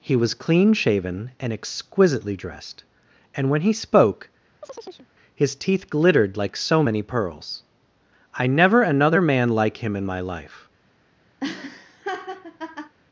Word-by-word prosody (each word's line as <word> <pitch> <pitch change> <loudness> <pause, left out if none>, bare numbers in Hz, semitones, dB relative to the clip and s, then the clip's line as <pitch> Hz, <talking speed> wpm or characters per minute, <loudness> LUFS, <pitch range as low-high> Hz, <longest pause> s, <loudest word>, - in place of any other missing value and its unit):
He 135 - 0
was 115 -2 +1
clean 180 +6 +3
shaven 100 - -2
and 120 -4 -5
exquisitely 110 - -1
dressed, 90 -6 -14 0.5
and 135 -1 -1
when 150 +1 +1
he 215 +6 +2
spoke, 220 +1 +2 1.0
his 140 -2 -1
teeth 190 +5 -3
glittered 150 - +3
like 100 -2 -5
so 160 -2 +2
many 110 -7 0
pearls. 100 -8 -7 0.7
I 125 - -2
never 185 - +5
another 150 -4 +3
man 130 -8 +2
like 110 -1 0
him 110 -4 -5
in 100 0 -5
my 95 -1 -6
life." 90 -4 -11
125 Hz, 125 wpm, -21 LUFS, 100-160 Hz, 1.0 s, never